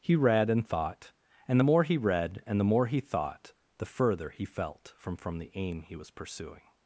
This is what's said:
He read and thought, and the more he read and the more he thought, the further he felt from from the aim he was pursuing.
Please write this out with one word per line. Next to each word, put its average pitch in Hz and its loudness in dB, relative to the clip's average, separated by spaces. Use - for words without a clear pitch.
He 170 4
read 113 4
and 113 2
thought, - -6
and 127 4
the 131 6
more 160 6
he 160 0
read 90 0
and 104 0
the 101 4
more 120 4
he 123 -2
thought, - -8
the - -6
further 104 -2
he - -8
felt - -10
from 90 -10
from 85 -8
the 80 -12
aim 90 -6
he 82 -16
was 78 -16
pursuing. - -16